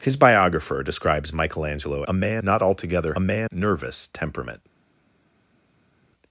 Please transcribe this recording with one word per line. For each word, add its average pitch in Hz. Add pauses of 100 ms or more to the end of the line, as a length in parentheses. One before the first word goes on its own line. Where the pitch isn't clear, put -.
His 135
biographer 98
describes 76
Michelangelo 73
"a 82
man 101
not 98
altogether 87
man, 104
nervous 87
temperament." 69 (1700)